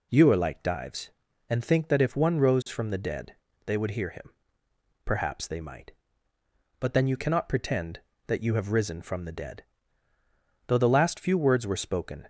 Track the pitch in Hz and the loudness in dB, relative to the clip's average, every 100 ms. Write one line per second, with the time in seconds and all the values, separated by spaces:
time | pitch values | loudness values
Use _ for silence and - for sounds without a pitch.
0 | _ 123 156 95 85 - 90 85 64 - | _ 6 8 6 0 -2 -4 -4 -8 -12
1 | - _ _ _ _ 120 - 165 160 139 | -14 _ _ _ _ -4 0 0 2 2
2 | 131 139 160 165 135 131 - - 110 95 | 2 2 0 4 4 4 -2 -8 -4 -4
3 | 92 69 60 - _ _ - 104 107 104 | -4 -6 -10 -20 _ _ -4 -2 -2 -4
4 | 90 - - _ _ _ _ _ _ _ | -6 -8 -18 _ _ _ _ _ _ _
5 | - 101 78 - - 82 78 64 - _ | -4 -2 -2 -6 -8 -8 -10 -16 -20 _
6 | _ _ _ _ _ _ _ _ 127 131 | _ _ _ _ _ _ _ _ -2 0
7 | 131 131 - 165 - 131 - 110 82 85 | 0 0 0 -2 0 -4 -2 -4 -4 -12
8 | _ _ - 113 113 110 98 113 104 82 | _ _ -6 -2 0 -2 0 0 -2 -8
9 | - 90 85 80 71 - _ _ _ _ | -8 -8 -8 -8 -10 -12 _ _ _ _
10 | _ _ _ _ _ _ - 123 120 135 | _ _ _ _ _ _ -2 2 4 4
11 | 170 - - 185 143 127 110 92 - 92 | 2 -2 -2 2 2 2 0 -4 -2 -4
12 | - 71 | -4 -12